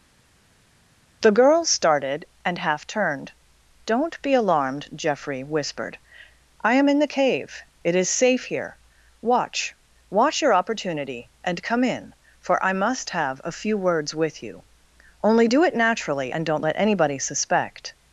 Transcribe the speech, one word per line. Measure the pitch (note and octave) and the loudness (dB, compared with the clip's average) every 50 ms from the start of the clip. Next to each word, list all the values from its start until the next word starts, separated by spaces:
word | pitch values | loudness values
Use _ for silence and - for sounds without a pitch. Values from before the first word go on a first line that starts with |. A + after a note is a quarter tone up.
| _ _ _ _ _ _ _ _ _ _ _ _ _ _ _ _ _ _ _ _ _ _ _ _ | _ _ _ _ _ _ _ _ _ _ _ _ _ _ _ _ _ _ _ _ _ _ _ _
The | - A3 G#3 A3 | 4 4 6 8
girl | B3+ C#4 D#4 E4+ E4 | 6 6 6 4 2
started | - - - - E3+ D3+ C#3+ C#3+ C3+ C#3 D#3+ - _ _ _ _ | 0 -2 2 4 2 2 2 0 -4 -6 -6 -8 _ _ _ _
and | F#3+ F3 | -6 -6
half | E3+ E3+ E3 D3+ D3+ - | -2 -2 -2 -2 -2 -6
turned. | - - A3 G3 E3 C#3+ C3+ - - _ _ _ _ _ _ _ _ _ _ _ | -6 -4 -2 -2 -2 -2 -6 -10 -16 _ _ _ _ _ _ _ _ _ _ _
"Don't | - A3 B3 D#4 E4+ - - | -2 0 0 0 -2 -6 -8
be | - C#4+ | -2 2
alarmed," | C4+ B3 A3 F#3+ E3 D3+ C3+ C3 C3+ D3 - - D#3+ | 2 2 4 4 2 2 2 0 -4 -6 -10 -12 -12
Geoffrey | D3+ - D#3 C#3+ - - D3+ C#3 B2+ C3 | -4 -2 -2 -2 -2 -4 -8 -8 -8 -8
whispered. | D3 D#3 D3+ C#3 - - - A2 - - - _ _ - - - - _ _ _ _ _ _ | -4 -2 -2 -2 -4 -8 -8 -10 -10 -10 -16 _ _ -20 -20 -20 -20 _ _ _ _ _ _
"I | - G#3+ A#3+ | 0 2 4
am | C4+ C#4+ C#4+ | 4 4 4
in | C#4+ C#4+ | 4 2
the | D4+ C#4+ - | 0 0 0
cave. | C4+ C#4 B3+ F#3 C3+ G#2+ - - - - _ _ _ _ | 0 2 2 2 0 -4 -10 -16 -20 -20 _ _ _ _
It | E3+ E3+ | 0 2
is | F#3 F#3 F3+ | 2 0 0
safe | - - B3+ B3 B3+ B3 - | 0 2 2 2 2 0 -2
here. | - E3 C3 G2+ - - _ _ _ _ _ _ _ _ _ | -6 -8 -8 -8 -10 -14 _ _ _ _ _ _ _ _ _
Watch | - A3+ B3 A3+ D#3 - - - - - - _ _ _ _ _ _ _ | 0 0 2 2 0 -2 -6 -8 -8 -8 -12 _ _ _ _ _ _ _
Watch | F3+ G3+ B3 D4+ D#4 - | 0 2 2 2 2 2
your | D#4+ C4+ G3+ | 2 4 4
opportunity | F3+ F#3+ - A3+ G#3 - F#3 E3 D3 C#3 C3 B2+ A#2+ A#2+ _ _ _ - | 4 2 0 -6 -6 -6 -6 -4 -4 -6 -8 -10 -12 -14 _ _ _ -6
and | F#3 F3+ E3+ | -6 -6 -4
come | - - A3+ A#3+ B3+ | -4 -4 0 0 0
in, | A#3 D#3 A2 F#2 - - _ _ _ _ _ | 0 -2 -4 -8 -14 -20 _ _ _ _ _
for | _ - F3+ - - | _ 0 0 0 2
I | F#3+ | -2
must | F#3+ F#3+ G3 A3+ C4 - - - | 0 0 -2 -2 -2 -4 -8 -6
have | - F3 D3+ C3+ C3+ C#3 - | -4 -2 -2 -2 -4 -6 -10
a | E3+ | -10
few | - - - G#3+ G#3+ | -10 -6 -4 -4 -4
words | G3+ F#3 F3+ E3+ D#3+ D3+ D3+ D#3+ | 0 0 0 0 0 -2 -4 -4
with | D#3 D#3+ D#3 - - | -2 -2 -4 -4 -10
you. | B2 G#2+ E2+ D#2 _ _ _ _ _ _ _ _ _ - _ _ | -14 -14 -14 -16 _ _ _ _ _ _ _ _ _ -20 _ _
Only | - G#3 A3+ A3+ A#3 | 2 4 4 6 4
do | A3+ A#3+ C#4+ F4 | 4 4 4 4
it | D#4+ - | 2 2
naturally | A#3 A3+ A3+ A3+ - - - C#3+ C#3 C3+ B2 | 0 0 0 0 -2 -4 -4 -4 -4 -4 -4
and | - D#3+ E3 | -4 -4 -2
don't | D#3+ D#3 D3 D3 | -2 -2 0 0
let | D#3 - | -2 0
anybody | - G3 G#3+ G#3 F3+ D#3+ C#3+ C#3+ C3+ | 2 2 2 4 2 2 0 0 -4
suspect." | - - F#3 - - _ F3+ D#3+ B2 G2+ _ - - - - _ _ _ | -8 -6 -6 -6 -2 _ 0 0 0 -2 _ -16 -18 -18 -20 _ _ _